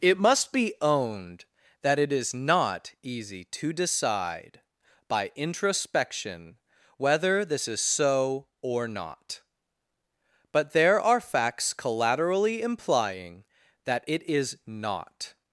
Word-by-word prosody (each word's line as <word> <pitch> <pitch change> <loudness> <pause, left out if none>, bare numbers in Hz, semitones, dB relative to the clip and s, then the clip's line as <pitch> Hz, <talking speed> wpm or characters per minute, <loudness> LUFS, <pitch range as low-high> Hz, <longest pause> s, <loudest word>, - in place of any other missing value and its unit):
It 185 +1 +6
must 235 +8 +5
be 240 -5 +1
owned 110 -12 -1 0.4
that 140 +1 +3
it 145 -1 +2
is 130 -5 0
not 150 +8 +1
easy 110 -8 -9
to 150 - -5
decide 175 +1 -2 0.5
by - - -1
introspection 155 - -2 0.4
whether 185 +8 +3
this 145 -9 -2
is 110 -2 -3
so 135 -1 +2 0.2
or 120 -1 -2
not. 90 -9 -10 1.1
But 150 0 +1
there 175 +6 +6
are 240 +2 +4
facts 120 - 0
collaterally 180 - 0
implying 95 - -2 0.4
that 125 -2 -2
it 160 +2 -2
is 140 -5 -2
not. 110 -1 -8
140 Hz, 110 wpm, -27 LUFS, 115-175 Hz, 1.1 s, It